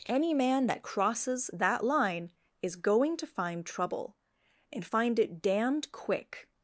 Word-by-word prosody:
"Any 285 +9 +2
man 260 -1 +3
that 240 - -1
crosses 235 +5 0
that 185 +3 +2
line 200 - +1 0.3
is 185 -1 -4
going 225 - +3
to 315 -1 -6
find 170 - -5
trouble 185 - -4 0.6
and 220 - -7
find 230 +5 +1
it 175 -6 +1
damned 240 - +1
quick." - - -5
230 Hz, 145 wpm, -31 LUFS, 185-270 Hz, 0.6 s, man